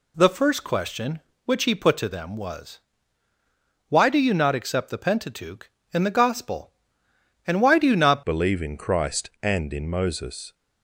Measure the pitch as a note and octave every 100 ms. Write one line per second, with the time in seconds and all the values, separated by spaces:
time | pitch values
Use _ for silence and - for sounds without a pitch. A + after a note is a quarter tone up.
0 | _ D#3+ F3+ F#3 C#4+ - - G#2 F2 -
1 | A#2 D#3+ _ _ - B3+ - G#3+ F3 -
2 | G#2+ F2+ D#2+ G#2+ F#2+ D#2 - - _ _
3 | _ _ _ _ _ _ _ _ _ D3+
4 | A#3+ D4 C4 F3+ C#3+ C3 - C3+ - A2+
5 | - A3 - - E2 G2 - _ _ E3+
6 | G3 A3 B3 A#3+ - D#2+ - _ _ _
7 | _ _ _ _ - F3+ B3+ D#4+ D4 G3+
8 | D3 C#3+ - D#2+ F2+ F#2+ D2+ D2 - F2+
9 | D2 - - _ G#2 F#2+ D2 C#2+ D#2 F2
10 | F#2 E2 B1+ - - _ _ _